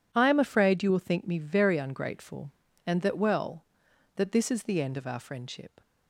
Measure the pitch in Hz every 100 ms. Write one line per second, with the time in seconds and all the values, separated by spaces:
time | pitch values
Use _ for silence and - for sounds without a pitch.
0 | _ 233 262 294 254 226 196 185 196 185
1 | - 175 - 170 151 196 202 160 135 135
2 | 131 - - 139 143 _ _ _ - 175
3 | 196 - 214 180 - - _ _ _ _
4 | _ - 196 226 - 240 - 180 135 135
5 | 127 120 - 131 123 - - _ _ _